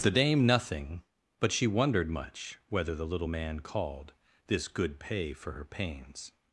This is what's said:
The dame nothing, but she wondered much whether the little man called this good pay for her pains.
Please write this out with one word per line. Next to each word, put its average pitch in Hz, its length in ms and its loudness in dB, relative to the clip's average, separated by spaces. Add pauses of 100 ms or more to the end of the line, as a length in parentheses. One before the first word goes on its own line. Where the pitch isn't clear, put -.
The - 80 4
dame 135 380 6
nothing, 87 560 2 (360)
but 110 120 2
she - 160 2
wondered 104 420 2
much - 480 -6 (120)
whether 85 260 0
the 80 100 -4
little 82 220 -2
man 80 340 -2
called 73 540 -6 (340)
this 92 220 0
good 78 280 -2
pay 85 360 -4
for - 180 -10
her 73 140 -10
pains. 71 680 -8 (220)